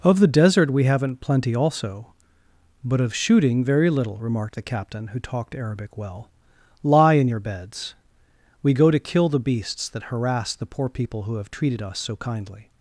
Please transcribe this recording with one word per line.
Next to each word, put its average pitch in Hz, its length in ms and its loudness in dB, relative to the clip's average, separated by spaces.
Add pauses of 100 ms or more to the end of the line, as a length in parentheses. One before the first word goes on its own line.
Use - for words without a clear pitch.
"Of 190 160 6
the 202 80 8
desert 156 440 6
we 135 140 2
haven't 135 360 0
plenty 127 340 0
also, 113 520 -4 (760)
but 127 160 0
of 123 140 0
shooting 135 500 2
very 143 280 2
little," 117 260 -2
remarked 113 420 -4
the 117 60 -8
Captain, 107 480 -8
who 113 100 -8
talked - 360 -8
Arabic 107 420 -10
well. 104 320 -12 (540)
"Lie 156 320 6
in 135 140 4
your 113 100 -2
beds; 101 560 -10 (640)
we 143 140 2
go 156 160 6
to 151 80 2
kill 170 320 0
the 143 80 0
beasts 120 500 -4
that - 160 -12
harass 123 500 -4
the - 120 -8
poor 131 240 -6
people 113 320 -6
who 110 140 -6
have 101 120 -10
treated 127 320 -4
us 95 180 -10
so - 180 -8
kindly." 107 520 -10 (120)